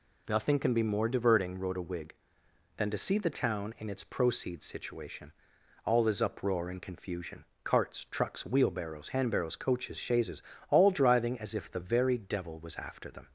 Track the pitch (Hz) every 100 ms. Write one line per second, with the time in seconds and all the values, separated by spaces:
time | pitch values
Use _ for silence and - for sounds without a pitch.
0 | _ _ - 107 - 143 135 117 110 104
1 | 113 123 117 110 90 92 92 90 87 87
2 | 80 - _ _ _ _ _ - 107 104
3 | - 202 175 - 123 107 104 - 110 98
4 | - - 123 117 - 82 - - - 80
5 | 76 - 80 _ _ _ _ _ - 117
6 | 110 98 110 - 101 92 87 92 - 87
7 | - 87 85 - - _ - 123 98 -
8 | - - 117 - - 131 113 87 82 78
9 | - 131 127 104 82 - - 123 - 110
10 | - 120 101 80 - - - 151 196 185
11 | 131 123 117 123 107 107 - 92 90 117
12 | 131 123 98 101 82 80 82 76 71 -
13 | 71 69 69